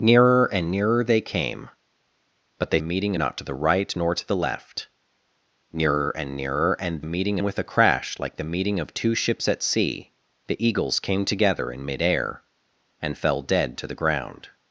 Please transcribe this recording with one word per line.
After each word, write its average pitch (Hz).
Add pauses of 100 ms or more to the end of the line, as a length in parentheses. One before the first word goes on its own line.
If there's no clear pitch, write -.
Nearer 123
and 87
nearer 107
they 110
came, 73 (880)
but -
they 85
meeting 92
not 76
to -
the 67
right 82
nor 85
to -
the 104
left. - (880)
Nearer 73
and 69
nearer 71
and 85
meeting 95
with 101
a 92
crash -
like -
the -
meeting 95
of 76
two 113
ships -
at -
sea, 67 (340)
the -
eagles 95
came 98
together 95
in 65
mid 69
air 73 (600)
and 73
fell 71
dead 69
to -
the 71
ground. 65 (220)